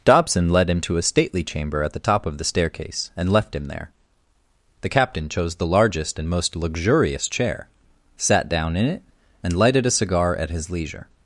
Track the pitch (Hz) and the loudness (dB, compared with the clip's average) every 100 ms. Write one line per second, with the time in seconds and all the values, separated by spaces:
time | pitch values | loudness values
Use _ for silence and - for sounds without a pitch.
0 | - 143 165 92 85 87 87 87 - 85 | 6 6 4 0 4 4 4 0 0 -2
1 | - - 165 90 80 80 76 76 76 - | 2 0 0 -2 -4 -6 -4 -2 -4 -2
2 | - 104 - 73 82 92 82 - 82 - | 0 0 -2 -6 -4 0 -2 -4 -10 -10
3 | - - 90 107 - 73 71 78 76 _ | -10 -4 2 2 0 -8 -8 -10 -12 _
4 | _ _ _ _ _ _ _ _ - 135 | _ _ _ _ _ _ _ _ -2 0
5 | 127 - 76 - 85 82 85 95 113 82 | 0 -2 -4 -2 -4 -2 2 4 4 2
6 | 76 - 80 87 - 87 85 82 90 156 | -6 -6 -2 -2 -2 -4 -4 -2 2 2
7 | 92 69 - - 120 - - _ _ _ | 2 -2 -6 -4 -4 -4 -12 _ _ _
8 | _ _ - 98 - 82 80 87 123 - | _ _ 2 2 2 -2 0 0 0 -2
9 | _ _ _ _ 90 87 113 131 123 - | _ _ _ _ -4 2 4 4 2 0
10 | 98 90 87 - 76 82 80 87 76 - | 0 2 2 0 -4 -4 -4 -6 -6 -10
11 | - _ | -18 _